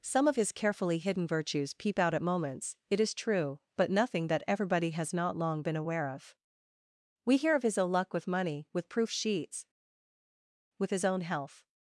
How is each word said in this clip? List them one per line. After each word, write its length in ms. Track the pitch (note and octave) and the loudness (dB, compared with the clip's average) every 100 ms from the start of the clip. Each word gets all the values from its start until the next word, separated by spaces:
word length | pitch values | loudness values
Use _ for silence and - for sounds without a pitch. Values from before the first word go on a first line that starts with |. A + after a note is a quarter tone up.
Some 260 | - C4 D4 | 0 2 4
of 80 | |
his 160 | C4+ G#3 | 2 -2
carefully 460 | - G#3 G3+ F3+ E3 | 0 -2 0 0 0
hidden 300 | F3+ F#3 E3+ | 0 -2 0
virtues 480 | D#3+ D3+ D3 C#3 | -2 0 -2 -2
peep 240 | - G#3+ G3 | -2 -2 2
out 160 | E3+ | 2
at 80 | D#3+ | 2
moments, 560 | E3+ F3+ D3 C3 - - _ | 0 0 -2 -6 -10 -12 _
it 120 | G3+ | 0
is 120 | A3 | 0
true, 460 | - - G3 C#3+ C#3 _ - | 0 0 0 0 -6 _ 0
but 160 | F3+ | 2
nothing 360 | F#3+ B3 F3 E3 | 2 2 -2 0
that 160 | D#3 - | -2 0
everybody 440 | G3+ F#3+ F3 E3+ | -2 2 0 0
has 220 | D#3+ D#3 | -2 -4
not 220 | E3+ F3 - | -2 -2 -2
long 260 | E3 D#3 | -2 -2
been 140 | D3+ D#3 | -2 -2
aware 340 | D#3 E3 C#3+ | -2 -2 -4
of. 260 | C3+ - _ _ _ _ _ _ _ _ _ - | -6 -14 _ _ _ _ _ _ _ _ _ 2
We 120 | C4+ | 4
hear 180 | D#4 D4+ | 6 4
of 80 | |
his 140 | A#3+ G3+ | 2 2
ill 120 | F3+ | 2
luck 240 | F3+ F#3 | 2 0
with 120 | E3+ F#3 | -4 -2
money, 420 | F3+ F3+ D3 D3 | -2 -2 -4 -4
with 180 | F3 - | -6 -4
proof 200 | - A3+ | -2 -2
sheets, 560 | - A3 F#3+ - - - _ _ _ _ _ _ _ _ _ _ _ | -2 0 -2 -4 -12 -16 _ _ _ _ _ _ _ _ _ _ _
with 120 | G3 | -2
his 140 | F#3+ | 0
own 160 | F#3+ F#3 | 0 0
health. 440 | E3+ D#3+ C3+ - _ _ | -2 -4 -6 -16 _ _